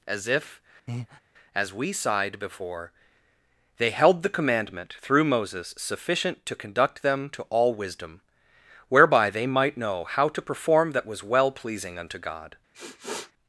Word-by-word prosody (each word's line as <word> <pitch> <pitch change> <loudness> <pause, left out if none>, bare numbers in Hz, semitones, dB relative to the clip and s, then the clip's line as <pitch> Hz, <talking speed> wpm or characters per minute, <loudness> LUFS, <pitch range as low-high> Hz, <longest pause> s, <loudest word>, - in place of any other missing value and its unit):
as - - -5
if, - - -1 0.9
as 100 -1 -1
we 190 - -4
sighed 100 - -1
before, 85 -1 -10 0.8
they 115 -1 +2
held 165 - +5
the 200 - +1
commandment 110 - -2
through 145 +3 +4
Moses 100 - -2
sufficient 175 0 -3
to - - -5
conduct 105 +4 -1
them 140 0 0
to - - -10
all 120 +2 +3
wisdom, 90 -4 -10 0.7
whereby - - +8
they 110 +3 -3
might 135 0 +1
know 100 -7 -4
how 140 - +1
to - - -7
perform 160 -1 +2
that - - -2
was 105 -2 -10
well 130 +5 +3
pleasing 105 -9 -9
unto 85 -1 -10
God. - - -11
115 Hz, 140 wpm, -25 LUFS, 100-140 Hz, 0.9 s, whereby